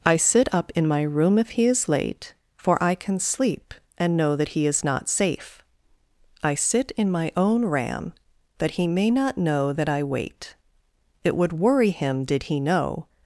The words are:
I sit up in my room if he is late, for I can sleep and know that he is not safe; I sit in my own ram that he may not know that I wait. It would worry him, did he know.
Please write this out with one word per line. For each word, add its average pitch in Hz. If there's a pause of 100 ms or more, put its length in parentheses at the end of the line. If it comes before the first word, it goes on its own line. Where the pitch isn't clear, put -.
I 165
sit -
up 175
in 160
my 147
room 151
if 226
he 233
is 240
late, - (240)
for -
I 175
can 190
sleep - (240)
and 170
know 151
that 147
he 151
is 147
not 139
safe; - (800)
I 147
sit -
in 202
my 165
own 220
ram 143 (440)
that 160
he 180
may 190
not 262
know 147
that 151
I 143
wait. - (680)
It 147
would 175
worry 220
him, 135
did 139
he 147
know. 143 (200)